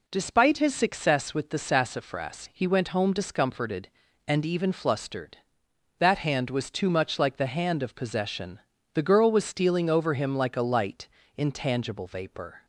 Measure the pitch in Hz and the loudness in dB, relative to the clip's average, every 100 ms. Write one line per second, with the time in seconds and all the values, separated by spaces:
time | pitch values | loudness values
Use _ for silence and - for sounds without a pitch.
0 | _ 196 - - 269 311 302 - 226 - | _ -6 2 6 6 6 0 2 -2 2
1 | 170 147 - 156 - 156 - 139 127 123 | 2 2 2 -6 -4 -6 2 2 2 -6
2 | - 87 78 - - - 185 190 180 185 | -8 -8 -8 -10 -20 -4 2 2 2 2
3 | 190 196 190 - 131 - 113 95 - _ | 2 0 -2 0 -2 -2 -6 -6 -10 _
4 | _ _ - 151 156 175 190 180 139 107 | _ _ -2 0 0 -2 -2 0 0 0
5 | - 98 76 - _ _ _ _ _ _ | -4 -12 -12 -20 _ _ _ _ _ _
6 | 175 196 156 135 127 135 - - 196 165 | 2 2 0 0 0 -4 -4 -2 0 2
7 | 151 - 143 - 131 143 175 160 127 - | 0 0 0 0 -4 -2 -2 -2 -4 -6
8 | 120 110 101 - 90 90 _ _ _ - | -4 -4 -4 -8 -12 -14 _ _ _ -4
9 | 147 202 226 214 - - 180 175 165 160 | 4 4 6 2 -2 0 0 2 2 2
10 | 160 135 139 135 127 127 120 123 101 - | 2 -2 -2 0 -2 -2 0 0 0 -8
11 | - _ _ - 147 - 139 123 117 101 | -20 _ _ -4 -4 -2 -2 -2 -4 -8
12 | 90 92 95 - 85 - | -8 -8 -10 -12 -14 -14